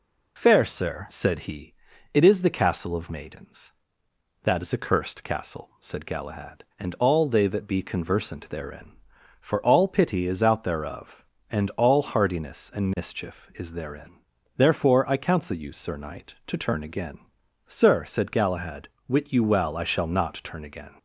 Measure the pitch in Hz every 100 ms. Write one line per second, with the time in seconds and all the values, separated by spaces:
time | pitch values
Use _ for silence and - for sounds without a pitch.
0 | _ _ _ - 233 202 113 - 87 78
1 | 101 - 98 82 - 76 69 _ _ -
2 | _ 143 170 196 175 - 92 - 87 85
3 | 80 80 76 - - - - _ _ _
4 | _ _ _ _ - 87 87 - - 90
5 | - - - 73 - - - _ - 78
6 | 73 76 71 73 73 - - _ 92 -
7 | 127 156 151 113 101 101 - 95 - 95
8 | 82 101 - 78 - 78 69 69 - -
9 | _ _ _ _ - 104 117 143 190 -
10 | 175 92 90 92 110 110 90 82 73 -
11 | - - _ _ _ 107 101 - 120 143
12 | - - 98 87 73 - - 107 98 92
13 | - - - - - - 87 85 76 73
14 | 76 _ _ _ _ - 143 - 139 127
15 | 127 135 - 180 - 87 71 - - 71
16 | 73 87 - - - 165 - 78 78 95
17 | 82 67 _ _ _ _ _ - 220 98
18 | 78 - 98 117 101 87 85 71 - _
19 | - 135 143 127 107 101 80 82 87 -
20 | 82 92 80 - - 80 73 76 73 -